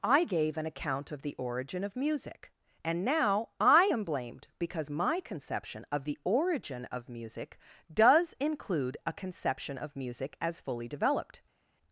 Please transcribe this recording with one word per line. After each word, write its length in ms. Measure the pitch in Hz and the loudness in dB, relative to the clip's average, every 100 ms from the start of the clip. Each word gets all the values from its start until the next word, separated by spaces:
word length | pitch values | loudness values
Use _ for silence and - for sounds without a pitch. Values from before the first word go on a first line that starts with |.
"I 200 | 208 277 | 4 4
gave 340 | 254 170 156 156 | 4 2 2 0
an 80 | |
account 460 | 156 - 156 135 143 | -6 -4 -2 -2 -4
of 100 | 143 | -6
the 140 | 147 | -6
origin 480 | - 127 123 135 180 | -4 -4 -4 -4 -4
of 120 | 202 | -4
music, 560 | 247 294 302 - - - _ _ _ | -2 -2 0 -4 -10 -20 _ _ _
and 220 | 165 170 | -4 0
now 440 | 208 311 233 202 226 _ | 0 2 2 0 -2 _
I 240 | 226 302 403 | 6 8 6
am 140 | 240 | 2
blamed 440 | 185 143 120 - - _ | 0 -2 -4 -10 -18 _
because 320 | 170 170 143 | -4 -2 -2
my 300 | 147 202 349 | 0 0 0
conception 680 | - 165 - 110 - - - | -4 -8 -4 -4 -4 -12 -4
of 140 | 143 | -4
the 140 | 139 143 | -4 -4
origin 640 | - 233 359 294 - 123 123 | 0 2 2 -2 -4 -8 -6
of 220 | 123 120 | -6 -6
music 480 | 120 113 - - - - - _ | -8 -8 -8 -8 -12 -20 -20 _
does 420 | 156 226 302 349 - | 6 8 8 4 -2
include 600 | 302 302 - 165 127 131 - | -2 -2 -2 0 0 -2 -8
a 60 | |
conception 680 | - 185 - 160 - - 139 | -6 -6 -2 -2 -2 -6 -6
of 180 | 147 139 | -6 -6
music 400 | 127 120 135 - | -6 -4 -6 -4
as 200 | 170 170 | -4 -4
fully 260 | - 120 117 | -4 -6 -6
developed. 540 | 143 226 - - - _ _ _ _ _ | -2 0 0 -4 -16 _ _ _ _ _